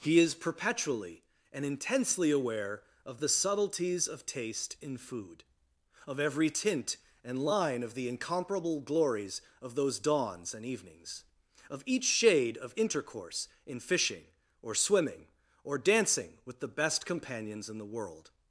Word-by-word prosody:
He 160 +2 +4
is 165 -2 +8
perpetually 165 - -2 0.3
and 135 +1 -6
intensely 170 - +2
aware 110 -7 -1 0.2
of 130 -3 -12
the 150 -1 -1
subtleties 190 -3 +3
of - - -11
taste 110 -2 -4
in 135 -3 -8
food, 120 -8 -12 0.6
of 140 0 -7
every 150 +2 +2
tint 155 - 0 0.3
and 130 +4 -4
line 150 -10 +1
of 115 -1 -8
the 125 -1 -4
incomparable 170 +4 -2
glories 130 - 0 0.2
of 125 -2 -12
those 135 -7 +1
dawns 100 - 0
and 110 +1 -12
evenings, 90 -10 -10 0.4
of 140 -1 -10
each 255 -1 +1
shade 405 - +6
of - - -11
intercourse 220 0 -2 0.2
in - - -8
fishing - - +2 0.4
or - - -7
swimming - - +3 0.4
or - - -3
dancing 210 0 +4
with 125 -1 -15
the - - -7
best 155 +1 +2
companions 110 - -6
in 110 - -10
the 105 0 -12
world. 80 -9 -9
140 Hz, 145 wpm, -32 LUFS, 115-175 Hz, 0.6 s, is